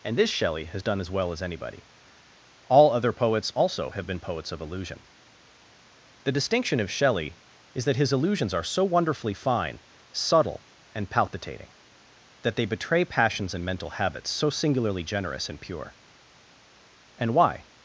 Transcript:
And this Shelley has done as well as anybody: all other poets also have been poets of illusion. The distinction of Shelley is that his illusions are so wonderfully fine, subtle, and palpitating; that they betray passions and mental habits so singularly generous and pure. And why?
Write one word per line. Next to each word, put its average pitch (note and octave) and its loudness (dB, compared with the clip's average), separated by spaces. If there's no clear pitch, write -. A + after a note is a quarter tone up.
And A2 -2
this A3 4
Shelley D#2+ -2
has F#2 -8
done G2+ -2
as F#2 -6
well F#2+ 0
as E2+ -6
anybody: D#2 -8
all C#3 10
other A#2+ 2
poets A2 0
also A2 0
have F#2+ -8
been F2+ -6
poets E2 -8
of D#2+ -10
illusion. D#2+ -8
The C3+ 0
distinction D3 0
of G2 -2
Shelley F#2 0
is B2 -4
that C3+ 2
his C3 2
illusions C#3 0
are F2 -2
so - 0
wonderfully E3 0
fine, F#2+ -2
subtle, - 2
and G#2 -6
palpitating; - -2
that A2+ 0
they A#2 0
betray E3 0
passions A2 0
and F2 -6
mental F2+ -6
habits F2 -4
so D3+ 0
singularly A#2+ 0
generous E2+ -4
and D2+ -12
pure. D#2 -12
And A#2 0
why? C#3 2